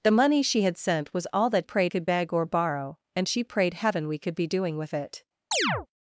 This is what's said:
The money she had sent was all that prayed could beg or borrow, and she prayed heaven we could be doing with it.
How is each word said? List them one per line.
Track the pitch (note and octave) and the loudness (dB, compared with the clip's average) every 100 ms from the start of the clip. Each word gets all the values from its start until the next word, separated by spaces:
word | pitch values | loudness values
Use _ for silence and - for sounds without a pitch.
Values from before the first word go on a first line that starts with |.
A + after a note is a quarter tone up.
The | G#3+ | 6
money | G#3+ C#4+ D4 | 6 6 4
she | C4 A3+ | 2 2
had | G3 F3 | 2 0
sent | - E3 D3 | -2 -2 -2
was | F3+ E3+ | -6 -4
all | F#3+ A#3 | 0 2
that | G#3+ | 0
prayed | - G#3 F3+ | 0 0 0
could | F#3 | 0
beg | E3 F3 F3 | 0 0 0
or | E3+ E3 | -2 0
borrow, | E3+ E3+ C#3+ C#3 D3+ _ - | 0 0 -2 -6 -12 _ -4
and | F#3 | -2
she | A#3+ | -2
prayed | A#3 G#3+ F3+ | -2 0 0
heaven | F3 A3 F3+ D3+ | 2 -2 0 -4
we | D3+ | -4
could | F3+ E3 | -4 -2
be | E3 | -2
doing | F#3 F3+ D#3 | 0 -2 -4
with | D3+ | -4
it. | D3+ C#3+ - _ _ _ F5+ B5 C5 - _ | -6 -6 -12 _ _ _ -2 0 -2 -6 _